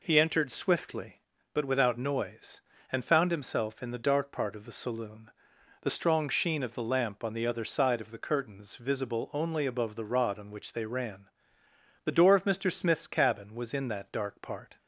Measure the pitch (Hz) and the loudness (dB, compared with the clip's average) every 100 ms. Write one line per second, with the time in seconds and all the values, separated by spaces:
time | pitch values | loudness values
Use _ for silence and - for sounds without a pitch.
0 | - 151 156 165 139 - - 170 - 113 | 6 4 6 2 0 -2 2 2 0 -8
1 | - - _ _ _ - 139 135 127 120 | -10 -16 _ _ _ -4 0 4 4 2
2 | 135 139 98 107 - - _ _ _ 131 | -2 0 -2 -8 -16 -16 _ _ _ -6
3 | - 160 180 165 135 131 110 - 123 120 | 4 4 4 -2 -2 -2 -2 -6 -8 -2
4 | 127 139 135 - 107 104 98 - 127 113 | 0 0 0 -4 -4 -4 -10 -6 -6 -6
5 | 110 107 110 _ _ _ _ _ 143 - | -8 -12 -20 _ _ _ _ _ -2 0
6 | 170 160 147 - 175 156 123 - 117 131 | 2 2 0 -2 -2 -2 -2 -4 0 0
7 | 113 - 113 113 117 117 110 - 131 120 | 0 -2 -4 0 0 0 -4 2 2 2
8 | 104 110 - 143 120 98 101 - 120 135 | -4 -10 -2 -2 -2 -14 -12 -8 -2 -2
9 | 131 117 135 147 165 160 139 120 113 107 | 0 -2 -2 -2 -2 0 -2 0 -2 -4
10 | 107 127 117 101 101 104 - 120 110 127 | -2 0 2 -2 -8 -8 -6 -6 -4 -4
11 | 120 98 98 _ _ _ _ _ _ _ | -6 -8 -20 _ _ _ _ _ _ _
12 | - 147 180 196 202 185 185 - 170 160 | 0 6 8 8 4 0 0 0 2 0
13 | - - 135 110 101 113 120 139 131 101 | 0 2 4 2 -6 -6 -4 -4 -4 -6
14 | - 113 101 _ - 101 123 - | -6 -6 -6 _ -10 -10 -10 -20